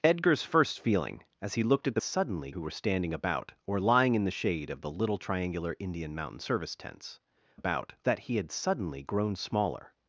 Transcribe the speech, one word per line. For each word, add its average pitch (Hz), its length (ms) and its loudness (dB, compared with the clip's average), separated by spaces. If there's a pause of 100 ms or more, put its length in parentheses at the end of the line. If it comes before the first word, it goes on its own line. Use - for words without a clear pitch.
Edgar's 170 380 6
first - 380 2
feeling 78 440 0 (200)
as 101 100 -4
he 117 100 0
looked 127 220 4
at 127 120 0
the 113 60 2
suddenly 95 500 -4
who 82 120 -8
were 78 100 -6
standing 92 420 0
about 80 400 -2 (140)
or 98 120 0
lying 120 360 6
in 104 80 2
the 95 80 0
shade 82 360 -2
of 71 140 -8
the 76 80 -4
little 92 280 0
triangular 87 600 -2
Indian 85 380 -6
mountain 73 240 -8
service 92 340 -2
tents, - 460 -14 (340)
about - 480 -4
that 113 180 2
he 120 160 -2
had 90 140 -2
suddenly 95 500 -2
grown 104 340 0
smaller. - 600 -2 (140)